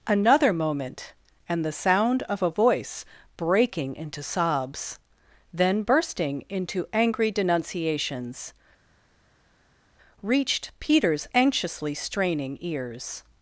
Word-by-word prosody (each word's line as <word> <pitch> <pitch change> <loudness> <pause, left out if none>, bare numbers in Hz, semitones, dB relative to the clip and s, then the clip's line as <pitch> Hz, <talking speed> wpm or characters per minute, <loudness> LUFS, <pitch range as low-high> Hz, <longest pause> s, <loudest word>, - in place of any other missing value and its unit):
Another 230 +6 +6
moment 155 -6 -4 0.3
and 170 -1 -1
the 155 - -2
sound 210 - +2
of 200 -1 -4
a 180 - +3
voice 215 +9 +1 0.3
breaking 170 - +1
into 150 -2 -9
sobs, 145 -5 -2 0.5
then 185 +5 +2
bursting 205 - +1
into 185 -2 -4
angry 225 0 +2
denunciations, 160 - -2 1.7
reached 260 +6 +1
Peter's 180 - +3
anxiously 190 - +2
straining 150 -7 -2
ears. 130 -8 -7
175 Hz, 95 wpm, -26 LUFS, 150-215 Hz, 1.7 s, Another